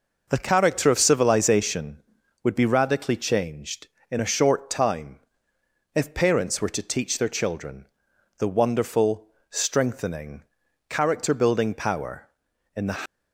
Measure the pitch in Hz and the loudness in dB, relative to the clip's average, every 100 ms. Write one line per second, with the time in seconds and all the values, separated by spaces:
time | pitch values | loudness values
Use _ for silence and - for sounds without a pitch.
0 | _ _ _ 127 - 190 185 - 147 123 | _ _ _ -4 2 2 2 2 2 4
1 | - 135 120 110 107 107 - 87 73 71 | 4 4 6 4 4 2 2 -6 -8 -14
2 | _ _ _ _ 123 107 120 131 135 139 | _ _ _ _ -2 2 2 2 2 0
3 | - 117 - 110 85 76 73 - - _ | -2 -4 0 0 0 -10 -12 -14 -16 _
4 | _ 120 110 - 139 135 - - 123 85 | _ -6 -4 2 2 2 -2 -2 0 0
5 | 73 67 _ _ _ _ _ _ _ 151 | -10 -18 _ _ _ _ _ _ _ -4
6 | 143 - 180 147 92 - 101 - - 127 | -4 -2 2 2 0 -4 -4 -4 -4 -4
7 | 120 - 117 - 104 82 76 69 - _ | -4 -2 -2 -2 -4 -4 -10 -14 -20 _
8 | _ _ _ _ 107 95 120 120 113 117 | _ _ _ _ -2 2 2 2 0 0
9 | 107 110 _ _ _ - - 139 127 117 | 0 -2 _ _ _ -6 -2 0 0 -4
10 | 98 80 76 71 _ _ _ _ _ - | -8 -8 -12 -16 _ _ _ _ _ -2
11 | 156 156 - 131 120 117 110 101 110 87 | 0 0 -2 2 2 2 -2 -2 -4 -4
12 | 64 65 _ _ _ _ _ - 98 98 | -6 -12 _ _ _ _ _ -6 -6 -6
13 | - _ _ | -12 _ _